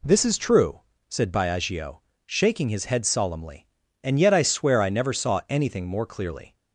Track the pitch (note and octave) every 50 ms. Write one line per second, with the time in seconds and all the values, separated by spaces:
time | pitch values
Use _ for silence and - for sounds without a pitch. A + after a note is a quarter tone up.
0 | - C3+ F#3+ A3 - A#3+ G#3 - - - A#3+ F#3 G#2+ D2 - - _ _ _ _
1 | _ _ - - A#2+ F#2 E2+ G#2 F#2 F2 F2 F#2 - - F#2 D#2+ D#2 C#2+ - _
2 | _ _ _ _ _ - - - F#3 A3 A#3 - D3+ A#2 G#2+ G2 - - B2+ B2
3 | G#2+ - - A#2+ G2+ F2+ E2 D#2+ D#2+ D#2+ C#2+ - _ _ _ _ _ _ _ _
4 | - C3+ C3+ C#3 F3 G3+ G3+ F3 C#3 - - - - C#3+ C3 A2+ G2+ F#2+ G2 A2
5 | B2+ C3+ A#2+ - - C3 G2+ F2+ - - C#3 D3 D3 A#2+ - G2 F2+ F2+ F#2 G#2
6 | A2+ - - - G2 F2 D2+ B1 - - _ _ _ _